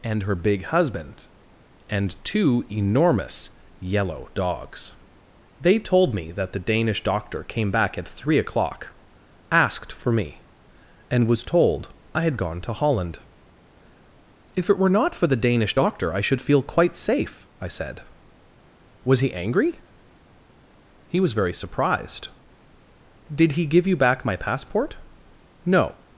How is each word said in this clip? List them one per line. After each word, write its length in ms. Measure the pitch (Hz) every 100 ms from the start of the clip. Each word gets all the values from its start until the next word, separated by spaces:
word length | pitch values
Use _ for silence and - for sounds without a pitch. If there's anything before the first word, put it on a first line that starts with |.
and 200 | 117 107
her 120 | 98
big 300 | 92 104 101
husband, 640 | 90 170 156 90 71 - - - - - _ - -
and 340 | 104 98 -
two 420 | - 214 175 120 -
enormous 800 | 107 101 117 175 117 71 - - - - -
yellow 500 | 92 101 95 71 67
dogs. 640 | - 90 76 67 - - - - - - - - -
They 180 | 165 220
told 380 | - 185 185
me 160 | 104 80
that 220 | 90 95
the 60 | 98
Danish 440 | 92 113 113 104
Doctor 400 | 104 101 - 78
came 280 | 78 - 104
back 260 | 110 101 -
at 100 | 87
three 320 | - 139 147
o'clock, 560 | - 117 80 - - - - - - - -
asked 400 | 165 127 - -
for 200 | - 127
me, 340 | 117 78 - - _ - - - - -
and 180 | 123 113
was 160 | 117
told 500 | - 175 123 73 67 - -
I 60 | -
had 160 | 165 127
gone 240 | 85 85
to 120 | 104
Holland. 460 | 107 147 113 87 78 - - - _ - - - - - - _ _ _
"If 140 | - 175
it 80 | 190
were 120 | 190
not 240 | 196 330
for 140 | - 156
the 160 | 127
Danish 320 | 123 120 104
Doctor 400 | - 180 - 85
I 80 | 90
should 200 | 98 131
feel 220 | - 143
quite 320 | - - 175
safe," 520 | - - 269 - - - _
I 80 | 90
said. 360 | - 71 - - - - - _ _ - _ - -
"Was 160 | 127 131
he 140 | 131
angry?" 480 | 90 92 147 320 - - - - - - - _ - _ - _ - -
"He 120 | 180
was 140 | 185
very 200 | 110 92
surprised." 760 | 87 90 - 156 135 53 - - - - - - - - _ - - -
"Did 200 | 147 165
he 120 | 147
give 220 | 156 165 180
you 100 | 165
back 280 | 127 131
my 120 | 117 95
passport?" 600 | - 127 - 208 302 - - - - - - -
"No." 320 | 175 185 87 - -